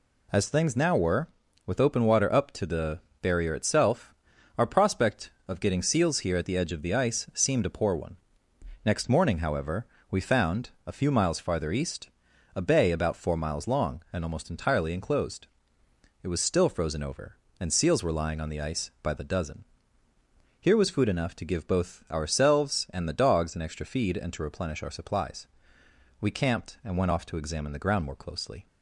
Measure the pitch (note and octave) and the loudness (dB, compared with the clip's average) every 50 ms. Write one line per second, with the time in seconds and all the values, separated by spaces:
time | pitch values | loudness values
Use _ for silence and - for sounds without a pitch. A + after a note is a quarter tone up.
0 | _ _ _ _ _ _ - G2+ - - - D3+ E3 D#3 A2 A#2+ D3+ F3 F3 A#2 | _ _ _ _ _ _ 0 0 0 2 0 2 2 2 0 0 0 2 2 2
1 | E2+ E2 F2+ B2 E3 - _ _ _ _ _ _ _ - F#2 - B2+ D3 - B2 | 2 2 2 0 -2 -4 _ _ _ _ _ _ _ -6 0 2 2 2 4 2
2 | A#2 A2 A2 G#2+ G2+ - - C#3 C#3 - - - G2 D#2 E2+ E2 D#2+ D#2 D2+ D#2+ | 4 4 6 4 4 4 2 2 2 0 -8 -8 -6 -2 -2 -2 -2 -2 -4 -6
3 | _ _ _ _ - F#2 F2 F2 E2+ D#2+ D#2 C2 - - - D#3 C3 G#2 B2 - | _ _ _ _ -2 0 0 2 0 0 -2 -4 -4 0 2 4 4 4 2 0
4 | - - _ _ _ _ _ _ _ _ _ - A#2+ - - F#3 G3+ G3+ - - | -8 -20 _ _ _ _ _ _ _ _ _ -2 -2 2 4 4 4 4 2 2
5 | A#2+ G#2+ - - - - _ _ _ - F#2+ E2+ - G2+ F#2 F2+ E2+ - - D#3 | 0 0 0 -4 -20 -20 _ _ _ -8 -6 0 0 0 2 2 0 0 2 2
6 | F3 E3+ C#3 - - F#2+ F2+ F2 E2+ - F2+ F2+ F2+ E2 F2 D#2 D2 E2+ F#2+ C3 | 2 2 2 0 0 0 0 0 0 0 0 0 0 -2 -4 -4 -2 -2 0 0
7 | C3 A#2 A#2 - - - _ - - - C3+ B2 G#2 F2+ - - A2 G#2 F2+ D2+ | 0 0 -2 -4 -8 -8 _ -2 -2 0 0 0 -2 -2 -2 0 0 0 0 -2
8 | - E2+ F#2 _ _ _ _ _ _ _ _ _ - - - - - A2 G#2 - | -4 -10 -16 _ _ _ _ _ _ _ _ _ -16 -16 -16 -2 0 0 0 2
9 | - - B2 D#3+ F#3+ D3+ F#2+ D#2+ E2+ D#2 D2+ C#2+ C#2 D2 D#2+ G#2 A#2+ _ _ _ | 2 4 4 4 6 4 2 0 0 0 -2 -2 -2 -2 -4 -4 -6 _ _ _
10 | _ _ - F#2+ - - B2+ B2+ G2 D#2+ F2 A2+ - - _ _ _ F2 - - | _ _ -2 -2 2 2 4 4 4 2 0 -2 -4 -8 _ _ _ -14 -4 -2
11 | C3 D3 C#3 A#2 G2 F2 D#2 - - - E2+ D#2+ D2 D2+ F2+ B2 E3 - - - | 0 2 4 4 2 2 0 -2 -2 -2 -2 0 0 -2 -2 -2 -2 -4 -6 -12
12 | - _ _ _ _ _ _ _ _ _ _ G2 F2+ - D#3 D#3+ A#2+ F2+ E2+ D#2+ | -14 _ _ _ _ _ _ _ _ _ _ -4 0 4 4 6 6 4 2 2
13 | F2 E2 - - - F2+ E2+ E2 D#2 D#2 D2+ D2+ - A2 B2+ C#3+ A#2 D2+ C2 - | 0 -2 -2 -2 -2 -2 0 0 0 -2 -4 -4 -2 -2 0 0 0 -2 -4 -8
14 | - _ - F2+ E2 E2+ D#2+ D#2 - - F2 - - C#3 C#3 G#2 E2 D#2+ E2+ F2+ | -12 _ -6 -6 -4 -4 -6 -6 -8 -10 -10 -4 0 0 2 2 0 0 -4 -6
15 | - - D3 C3+ E2+ - - - - _ _ _ _ _ _ _ _ _ _ _ | -4 -2 -2 -2 -2 -4 -8 -14 -16 _ _ _ _ _ _ _ _ _ _ _
16 | _ _ _ _ - F#2+ F2 E2 - - - E3+ F#3 - - - E2 D#2+ D2+ D#2 | _ _ _ _ -6 -4 -4 -2 -2 0 2 2 2 2 2 0 -2 -2 -2 -4
17 | D2 C#2 C2 - - - - _ _ _ _ _ G2 E2 - - - E3+ E3+ A#2 | -6 -6 -8 -10 -14 -18 -18 _ _ _ _ _ -4 -2 0 2 4 4 2 2
18 | F#2 E2 D#2+ D#2 D#2 D#2 D#2 D#2 D#2 D2+ D2+ D2 D2 D#2 E2+ - - - _ _ | 0 -2 -2 0 -2 -2 -2 -4 -4 -6 -6 -6 -6 -6 -6 -6 -8 -10 _ _
19 | - D#2 D2 - D2 C#2+ F#2+ F#2 E2 C#2 - - - _ _ _ _ _ _ _ | -4 -4 -4 -4 -4 -2 -2 -2 -2 -4 -10 -18 -20 _ _ _ _ _ _ _
20 | _ _ _ _ _ _ _ _ _ _ _ _ - E3+ G#3+ A3+ G3 - - C#3+ | _ _ _ _ _ _ _ _ _ _ _ _ 2 4 4 4 4 2 2 2
21 | B2+ G#2+ F2+ E2+ E2 E2+ - - F2 D#2+ F#2 E2 - - F#2+ F2+ E2+ - - - | 2 2 2 0 -2 -4 -6 -10 -6 -4 -4 -4 0 0 0 0 0 -2 -8 -20
22 | _ _ D#2 D#2+ D#2 D#2 - - C3 D3 D3 D3 D3 C#3 - - - - - F#2 | _ _ -4 -4 -2 -2 2 2 4 4 4 2 2 -2 -4 -6 -6 -6 -6 -4
23 | E2+ D#2+ D2+ - B2+ C3+ G#2+ E2+ E2+ E2 - F2+ D#2 D#2 - - - - - C3 | -4 -4 0 2 4 4 4 4 2 0 -4 -6 -6 -8 -8 -10 -12 -4 -2 -2
24 | A#2 F#2 E2+ - - F2 - - D#2+ D2+ - - F#2 D#2+ D#2 - - D2+ - - | 0 0 -2 -2 -4 -8 -6 -6 -8 -8 -6 -6 -6 -6 -6 -6 -8 -10 -10 -12
25 | - - G2+ G2 D#2 B1 - - - _ _ _ _ _ _ _ _ _ _ _ | -6 -4 -2 -2 -2 -4 -8 -14 -18 _ _ _ _ _ _ _ _ _ _ _
26 | _ _ _ _ G#2 G#2 - - C#3+ C3 A#2+ G#2+ - - - _ - A2 F2+ F2+ | _ _ _ _ -4 -2 0 0 0 0 0 0 -4 -10 -20 _ -8 -4 0 0
27 | F#2+ F2+ E2+ E2+ - - - E2 D2+ D2+ E2 D#2 D2 D2 D2 C#2+ - F#2+ G#2+ G2 | 2 2 2 0 -2 -6 -8 -6 -6 -4 -6 -6 -4 -6 -8 -2 0 0 0 2
28 | D#2 C#2 C#2 _ - - D2+ - - - - G2 - _ _ _ | 0 -4 -8 _ -12 -10 -10 -10 -10 -10 -12 -16 -16 _ _ _